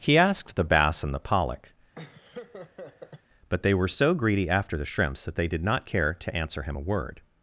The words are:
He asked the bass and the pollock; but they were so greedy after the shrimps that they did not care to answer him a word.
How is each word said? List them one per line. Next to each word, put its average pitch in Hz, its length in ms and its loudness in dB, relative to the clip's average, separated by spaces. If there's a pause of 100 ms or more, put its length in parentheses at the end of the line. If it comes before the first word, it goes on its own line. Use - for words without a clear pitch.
He 147 140 6
asked 185 380 2
the 90 80 0
bass 78 400 4
and 73 100 -4
the 69 60 -6
pollock; - 540 -2 (1800)
but 90 140 -2
they 101 100 4
were 92 140 2
so 143 260 4
greedy 107 340 2
after 92 300 0
the 73 80 -4
shrimps 71 400 -2
that - 120 -6
they 85 100 0
did 82 160 -2
not 107 240 -2
care 78 260 0
to - 220 -10
answer 78 260 -4
him 71 160 -6
a 69 60 -6
word. 80 400 -4 (220)